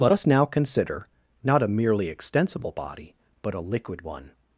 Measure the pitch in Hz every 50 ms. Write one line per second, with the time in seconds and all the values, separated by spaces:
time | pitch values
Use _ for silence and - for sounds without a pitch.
0 | 131 123 143 202 - 156 135 135 147 - - 147 147 - - 117 92 - 76 73
1 | - _ _ _ _ _ _ _ - 131 139 147 120 104 101 107 113 113 107 101
2 | 95 82 76 - - - - 139 180 190 - - - 82 - - 71 71 71 -
3 | 76 - _ _ _ _ _ _ - 104 95 92 82 92 110 117 - - 92 82
4 | 85 82 76 67 67 67 _ _ _ _ _